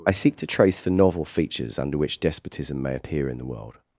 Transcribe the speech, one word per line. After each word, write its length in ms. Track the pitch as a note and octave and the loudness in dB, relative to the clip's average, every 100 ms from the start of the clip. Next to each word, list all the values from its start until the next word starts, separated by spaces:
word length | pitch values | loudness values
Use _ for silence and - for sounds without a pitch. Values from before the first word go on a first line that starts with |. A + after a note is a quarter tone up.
I 40 | F2+ | 4
seek 260 | G2 D3+ - | 4 4 0
to 100 | - | -4
trace 340 | - G2 - | 4 4 4
the 100 | F#2 | 0
novel 360 | F#2 F#2+ E2+ D2+ | 4 4 4 -4
features 520 | - D#2+ - A#1 - | -2 -2 -4 -6 -4
under 200 | C#2 D2 | -4 -2
which 240 | D2 - | -2 0
despotism 600 | E2 - - - C#2+ C#2 | -2 -2 -8 -10 -6 -4
may 140 | C2+ C2 | -4 -4
appear 320 | - D#2 C2+ | -4 -4 -4
in 80 | B1 | -6
the 100 | B1+ | -10
world. 340 | A#1 G#1+ - _ | -12 -14 -20 _